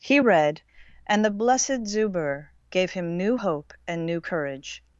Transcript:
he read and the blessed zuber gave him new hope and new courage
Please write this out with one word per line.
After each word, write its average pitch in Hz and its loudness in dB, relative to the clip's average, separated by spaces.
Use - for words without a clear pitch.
he 285 4
read 160 4
and 208 2
the 214 2
blessed 240 0
zuber 180 -4
gave 185 0
him 175 -4
new 208 0
hope 185 -4
and 165 -4
new 170 -2
courage 139 -8